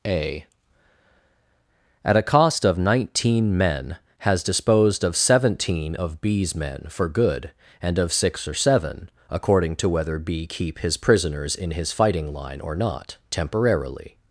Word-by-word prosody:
A, - - -3 1.6
at 105 0 +4
a 110 - +4
cost 155 +2 +4
of 90 - +4
nineteen 110 +1 +2
men, 85 -8 -1 0.2
has 95 -3 +1
disposed 105 +1 +3
of 85 - 0
seventeen 95 -12 +2
of 85 -2 -7
B's 100 -4 -1
men 70 -3 -8
for - - -3
good, - - 0 0.3
and 85 +1 -2
of 85 -3 0
six - - +1
or - - -7
seven, - - +1 0.2
according 90 -5 +1
to 100 - 0
whether 80 -2 -2
B 80 0 -6
keep 80 -1 -7
his 85 -2 -1
prisoners 80 -9 +1
in 90 -4 -7
his 80 -1 -4
fighting 85 -9 0
line 70 -1 -11
or - - -7
not, - - -5
temporarily. 115 +2 -2
90 Hz, 145 wpm, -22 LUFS, 80-105 Hz, 1.6 s, at